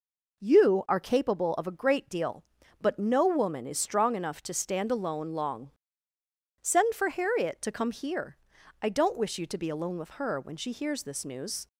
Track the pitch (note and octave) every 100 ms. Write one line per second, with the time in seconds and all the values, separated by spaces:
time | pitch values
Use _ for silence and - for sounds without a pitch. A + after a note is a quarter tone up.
0 | _ _ _ _ G3+ F4+ F#4 F#3+ - F#3+
1 | - C4 C#4 F#3 F3 - E3+ F3 C4 C#4
2 | _ F3 D#3 D3+ _ _ _ _ G#3 -
3 | G#3 B3+ F#4 E4 G3 C#3+ B2 D3 - G#3
4 | A3+ A3 E3 D3 - - - F#3+ G#3+ A#3+
5 | F#3 D#3 D#3 D#3+ D3 A#2 C#3 _ _ _
6 | _ _ _ _ _ _ - E4+ A4+ A4
7 | G4 - F#4 A#4+ E3+ - - - A#3 -
8 | C4+ E4+ - - _ _ - _ - G3+
9 | F4 - G#3 - E3 F#3 D#3+ D3+ E3+ F3+
10 | D#3 - C#4 C#3+ - D#3+ B3 A#3 D4 D4
11 | - C#3 D3 B2+ F3 - -